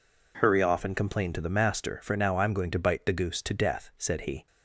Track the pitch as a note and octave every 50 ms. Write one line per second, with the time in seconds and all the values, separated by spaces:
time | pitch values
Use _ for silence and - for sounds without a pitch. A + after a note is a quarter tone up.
0 | _ _ _ _ _ _ _ - - A2 G2 G2 F#2+ F2 F2 - - G2 F#2+ -
1 | A2 G2 - G#2+ G2 F2 E2 - D#2+ E2 F#2 G#2 A2+ G#2+ - - - - - -
2 | - - G#2 G2+ G2+ G2 F#2 F2+ G2 A2 G#2 F#2+ F2+ E2+ F2 F2+ E2+ F#2 F2 D#2+
3 | _ G#2 F#2 F2 F2+ E2+ - - - - G#2 - G#2+ F2+ - - - - - _
4 | - - E2+ D2+ - C#2+ C2+ C2+ - _ _ _